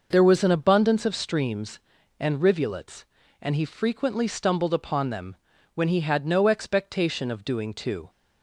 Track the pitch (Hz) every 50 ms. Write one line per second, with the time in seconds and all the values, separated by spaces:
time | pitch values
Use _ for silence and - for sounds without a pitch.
0 | _ _ - 185 185 185 185 180 202 185 180 156 139 190 190 208 220 220 226 214
1 | - 220 185 - - - - 156 135 123 107 104 107 - - - _ _ _ _
2 | _ _ _ _ 139 151 147 135 165 190 196 165 139 110 95 85 76 - - -
3 | - _ _ _ _ _ _ _ - 147 143 151 160 - - - 220 226 233 -
4 | - 262 202 226 240 214 - - - - 220 180 170 170 165 160 - - 160 139
5 | 139 131 117 98 90 92 92 _ _ _ _ _ _ _ _ - 165 165 180 180
6 | 151 156 147 147 139 156 175 185 202 214 220 214 - - - 196 196 _ - 190
7 | 175 165 - - 135 123 117 104 98 - 127 113 107 110 104 - - 127 104 87
8 | 78 - _ _ _ _ _ _